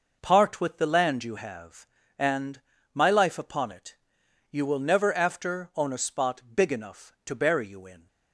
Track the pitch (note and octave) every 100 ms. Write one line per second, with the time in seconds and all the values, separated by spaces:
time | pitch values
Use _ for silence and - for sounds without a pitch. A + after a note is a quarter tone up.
0 | _ _ - F#3+ G3+ - E3+ - D#3 E3
1 | E3+ B2+ A2+ G#2+ G#2+ F2 E2 - _ _
2 | _ - C#3 C3+ C#3 C#3 _ _ _ C#3
3 | E3 G#3 F#3 - - D3+ A#2+ F2+ - _
4 | _ _ _ _ _ C#3+ C#3 C#3 C#3+ F#3+
5 | G3+ F3+ F3 - F3+ F3+ F3 - C#3+ B2+
6 | - - C3 - B2 A#2 F3+ B2 G#2 -
7 | - _ - B2 D3 E3 G2+ G2 F#2 F2+
8 | E2+ _ _